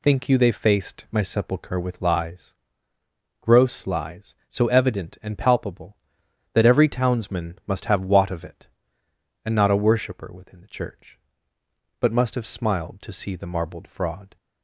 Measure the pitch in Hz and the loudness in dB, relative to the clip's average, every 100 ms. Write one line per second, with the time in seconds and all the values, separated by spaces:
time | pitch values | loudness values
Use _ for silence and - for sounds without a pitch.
0 | 147 139 - 131 123 - 110 104 - - | 2 0 0 2 2 2 0 0 -2 -16
1 | - 107 98 107 - 92 - 92 90 - | -6 -4 -2 -4 -4 -8 -6 -6 -6 -4
2 | 87 85 82 87 - _ _ _ _ _ | -2 0 -4 -12 -20 _ _ _ _ _
3 | _ _ _ _ - 120 127 - - 85 | _ _ _ _ 4 6 4 -2 -4 -4
4 | 76 90 - _ _ - 120 123 127 104 | -6 -14 -20 _ _ -2 2 4 2 -4
5 | 82 - 107 104 131 123 104 90 87 _ | -8 -10 -10 -2 2 2 -2 -10 -18 _
6 | _ _ _ _ _ 113 117 123 156 123 | _ _ _ _ _ 2 4 6 4 2
7 | 127 120 101 92 85 87 - 95 - 101 | 0 0 -2 -6 -6 -12 -6 -6 0 0
8 | 92 98 92 87 82 _ - _ _ _ | 4 4 4 -6 -10 _ -20 _ _ _
9 | _ _ _ _ 110 110 101 101 107 110 | _ _ _ _ -4 2 2 4 4 2
10 | - - - 92 - 90 - - 90 _ | -2 -12 -14 -16 -20 -20 -20 -10 -10 _
11 | _ _ _ _ _ _ _ _ _ _ | _ _ _ _ _ _ _ _ _ _
12 | 120 117 123 127 - - 110 92 80 - | 0 0 0 -4 -8 -4 -2 -2 -4 -12
13 | - - - 90 87 87 80 85 - - | -12 -10 -8 -8 -6 -4 -6 -8 -16 -6
14 | 87 82 98 _ _ _ | -6 -6 -16 _ _ _